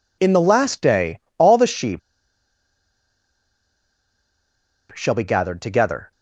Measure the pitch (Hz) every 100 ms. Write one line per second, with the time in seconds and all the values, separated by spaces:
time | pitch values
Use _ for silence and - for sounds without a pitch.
0 | _ _ 185 185 170 226 269 - 147 101
1 | 85 - _ - 170 233 240 - 117 87
2 | _ _ _ _ _ _ _ _ _ _
3 | _ _ _ _ _ _ _ _ _ _
4 | _ _ _ _ _ _ _ _ _ -
5 | - 113 104 104 92 87 113 113 107 69
6 | - _